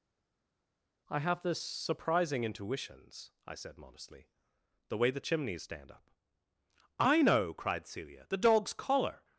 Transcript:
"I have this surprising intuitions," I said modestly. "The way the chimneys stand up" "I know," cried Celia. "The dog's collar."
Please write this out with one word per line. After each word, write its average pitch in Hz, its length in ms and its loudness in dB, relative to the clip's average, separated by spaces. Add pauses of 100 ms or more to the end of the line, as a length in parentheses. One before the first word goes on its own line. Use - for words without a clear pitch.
(1080)
"I 151 100 -2
have 170 220 -2
this 170 200 -2
surprising 160 800 -2
intuitions," 104 880 -8 (160)
I 80 80 -10
said 78 220 -14
modestly. 67 520 -18 (600)
"The 110 80 -4
way 120 140 4
the 131 100 -6
chimneys 123 420 -2
stand 71 300 -12
up" - 220 -20 (880)
"I 302 240 6
know," 107 320 4
cried 87 320 -4
Celia. 69 400 -12
"The 190 100 -2
dog's 220 360 4
collar." 262 480 0 (160)